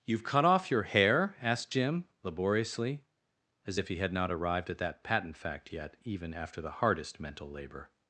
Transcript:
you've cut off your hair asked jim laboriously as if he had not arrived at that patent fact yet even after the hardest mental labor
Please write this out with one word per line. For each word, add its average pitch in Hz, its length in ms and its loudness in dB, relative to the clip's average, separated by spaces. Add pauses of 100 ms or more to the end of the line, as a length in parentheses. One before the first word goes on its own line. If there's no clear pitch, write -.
you've 110 200 0
cut 143 220 4
off 180 260 4
your 120 100 4
hair 117 600 6
asked 120 280 0
jim 147 360 0 (180)
laboriously 110 800 0 (640)
as 95 140 -2
if 92 100 -4
he 92 80 -4
had 90 160 -2
not 92 180 0
arrived 87 380 0
at 90 100 -6
that 87 240 -4
patent 95 360 -4
fact 73 340 -8
yet 82 300 -10
even 87 320 -6
after 82 260 -8
the 78 240 -6
hardest 87 340 0
mental 73 320 -10
labor 71 400 -14 (200)